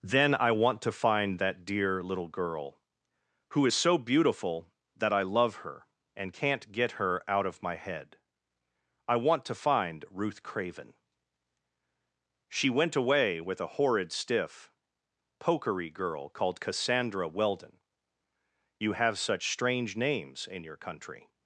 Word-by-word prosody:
"Then 145 +2 +5
I 120 -3 +4
want 115 +3 +3
to - - -1
find 105 -4 +2
that 95 -1 -1
dear 95 -1 0
little 90 -1 -5
girl, 80 -4 -6 0.7
who 145 -3 +4
is 120 - +4
so 175 +5 +5
beautiful 85 - +1 0.2
that 105 -1 +1
I 100 -1 +4
love 115 +3 +2
her - - -13 0.3
and 95 -2 -8
can't 140 -6 -1
get 120 +3 0
her 90 0 -1
out 100 -1 +1
of 90 - -8
my - - -4
head. - - -10 0.9
I 120 - +4
want 155 +5 +2
to - - -4
find 90 - 0
Ruth 100 +2 -6
Craven. 90 -2 -8 1.5
She - - +2
went 150 +6 +2
away 130 - +3
with 95 +3 -6
a - - -6
horrid, - - +2
stiff, - - -2 0.7
pokery 85 -3 -1
girl 70 -1 -5
called - - -3
Cassandra 120 -6 0
Weldon. 100 +2 -2 1.0
You 105 0 0
have 115 -1 +2
such - - 0
strange 125 -4 0
names 120 - -2
in 90 -2 -11
your 80 -1 -14
country. - - -13
105 Hz, 145 wpm, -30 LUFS, 90-125 Hz, 1.5 s, Then